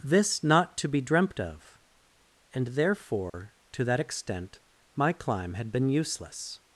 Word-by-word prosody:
This 200 +8 +4
not 160 +3 +5
to 165 - 0
be 145 -1 +1
dreamt 165 +8 +2
of, 80 -2 -8 0.8
and 130 -1 -1
therefore 110 - -2 0.2
to 130 - -1
that 125 +2 +2
extent 95 - -5 0.4
my - - +3
climb 90 -1 -4
had 110 +3 -7
been 130 +3 +2
useless. 155 +3 -3
130 Hz, 140 wpm, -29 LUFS, 100-160 Hz, 0.8 s, not